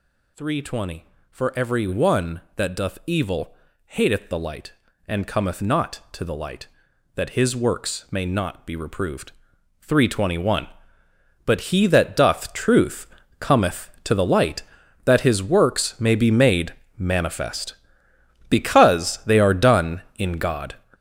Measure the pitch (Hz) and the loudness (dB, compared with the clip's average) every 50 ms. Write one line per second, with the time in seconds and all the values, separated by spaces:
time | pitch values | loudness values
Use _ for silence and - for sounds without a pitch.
0 | _ _ _ _ _ _ _ - 143 156 151 147 143 - - 117 101 90 82 82 | _ _ _ _ _ _ _ -10 -6 -4 -4 -4 -6 -6 -6 -6 -4 -6 -8 -12
1 | _ _ _ _ _ _ _ - 127 127 - 127 127 117 120 120 110 92 92 104 | _ _ _ _ _ _ _ -4 -4 -2 -2 -4 -4 -2 -2 -2 0 -2 0 0
2 | 151 196 165 104 85 82 82 85 _ _ _ - 101 90 90 - 98 92 - - | 2 2 2 0 -2 -4 -8 -10 _ _ _ -4 -4 -4 -2 -4 -6 -6 -6 -10
3 | _ - 170 165 127 98 92 76 73 - - _ _ _ _ _ _ _ - - | _ -4 -2 -2 -2 -2 -4 -4 -6 -8 -14 _ _ _ _ _ _ _ -4 -2
4 | 233 165 104 95 - - 90 82 82 80 73 - - - _ _ _ _ _ _ | 0 0 0 -2 -4 -8 -8 -6 -6 -8 -10 -12 -16 -20 _ _ _ _ _ _
5 | _ - 110 101 95 - - 107 101 92 87 - 101 101 135 165 - - - - | _ -8 -6 -6 -6 -4 -4 -4 -2 -2 -4 -4 -4 -2 -2 -2 -2 -6 -10 -18
6 | _ _ - - 90 85 78 73 78 71 62 - - _ _ _ _ _ _ _ | _ _ -12 -10 -8 -8 -8 -8 -10 -12 -12 -14 -20 _ _ _ _ _ _ _
7 | _ _ _ - 90 - - 120 127 127 123 123 117 120 95 - - - - - | _ _ _ -8 -8 -4 0 0 0 0 0 -2 -2 -2 -2 -2 -6 -10 -10 -10
8 | - _ - 95 92 90 92 104 95 85 - - _ - 82 82 78 78 - - | -10 _ -6 -4 -4 -2 -2 -2 -4 -6 -10 -12 _ -10 -8 -8 -8 -10 -6 -6
9 | 98 85 69 67 - - - _ _ _ _ _ _ _ _ _ _ - 151 151 | -6 -6 -6 -10 -14 -18 -20 _ _ _ _ _ _ _ _ _ _ 0 4 4
10 | 123 104 - - - 92 85 85 87 107 101 73 65 - - - _ _ _ _ | 4 4 2 -2 -2 -2 -2 -2 0 0 0 -2 -4 -8 -18 -20 _ _ _ _
11 | _ _ _ _ _ _ _ _ _ - 113 95 - - 185 190 208 190 156 123 | _ _ _ _ _ _ _ _ _ -2 -2 -2 -2 -2 0 0 2 4 4 4
12 | 90 - - - 139 98 82 - - - - - - - 240 180 98 71 - - | 2 2 2 2 4 4 2 0 -6 -14 -12 -4 0 2 4 4 2 0 -4 -14
13 | - - - _ _ _ _ _ - - 147 120 98 87 - - - - - - | -18 -20 -20 _ _ _ _ _ 0 0 2 2 2 0 -4 -8 -16 -18 -20 -16
14 | _ - 113 98 90 95 180 208 110 78 71 - - _ - _ _ _ _ _ | _ -2 0 0 2 2 2 0 0 0 -4 -10 -16 _ -20 _ _ _ _ _
15 | _ 131 127 123 - 135 113 95 95 104 165 208 170 127 - - - - - - | _ 2 2 4 4 2 2 2 0 0 2 4 4 2 2 -2 -6 -6 -6 -2
16 | 110 113 113 107 117 113 110 117 135 127 95 87 82 85 - _ _ _ _ - | 2 2 2 4 4 4 4 6 4 4 4 0 -2 -6 -10 _ _ _ _ -6
17 | 92 90 90 90 85 80 - - 67 57 - - - - - _ _ _ _ _ | -2 -2 0 0 -2 -4 -6 -8 -8 -8 -8 -10 -12 -12 -14 _ _ _ _ _
18 | _ _ _ _ _ _ _ _ - - - 113 - - - 269 254 123 90 85 | _ _ _ _ _ _ _ _ -2 0 0 0 0 4 6 6 8 8 6 2
19 | 85 - - - - 110 110 107 104 98 95 92 107 127 120 92 82 82 85 85 | -2 -6 -8 -8 0 2 4 6 6 6 4 6 6 6 6 4 2 -2 -6 -8
20 | - _ _ - 98 90 85 82 82 87 78 73 69 67 - - _ _ _ _ | -10 _ _ -6 -4 -4 -4 -4 -4 -4 -4 -6 -10 -12 -14 -18 _ _ _ _